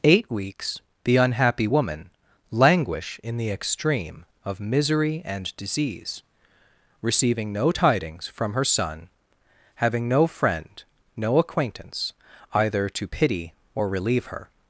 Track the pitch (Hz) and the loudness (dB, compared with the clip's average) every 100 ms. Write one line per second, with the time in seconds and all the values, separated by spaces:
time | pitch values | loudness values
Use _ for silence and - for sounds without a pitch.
0 | 151 196 - 107 95 - - - _ _ | 8 6 4 -6 -6 -8 -10 -10 _ _
1 | - 123 127 120 127 - 107 143 107 78 | 2 4 4 4 2 2 2 2 0 -6
2 | 82 _ _ _ _ 110 135 180 127 80 | -12 _ _ _ _ 6 6 6 2 -4
3 | - - 113 117 113 98 - - 156 131 | -6 -10 -8 -4 -4 -4 -6 -2 -2 -2
4 | 85 80 87 _ 101 95 101 131 147 156 | -4 -12 -20 _ -8 -6 0 0 2 0
5 | 156 156 - 98 92 - 98 - 147 85 | 0 -4 -6 -6 -8 -10 -8 -4 -4 -4
6 | - - _ _ _ _ _ _ _ _ | -10 -12 _ _ _ _ _ _ _ _
7 | 113 - 123 117 104 101 139 170 170 107 | -2 2 2 0 -4 0 0 4 2 2
8 | 80 82 - - 110 110 135 - 85 80 | -4 -12 -16 -6 -4 -2 0 0 -2 -6
9 | 85 _ _ _ _ _ _ - 117 117 | -14 _ _ _ _ _ _ -2 0 0
10 | 120 131 165 - 117 82 78 - - _ | 0 2 2 2 0 0 -8 -20 -20 _
11 | _ - 107 139 - - 127 - - - | _ -4 2 2 2 -2 -4 -6 -14 -10
12 | - _ _ - - 104 110 104 98 - | -10 _ _ -20 -4 0 2 0 -2 -4
13 | 98 - 151 92 82 _ _ - 104 95 | -8 0 0 0 -6 _ _ -4 -2 0
14 | 98 123 - - - _ | 0 0 -2 -12 -14 _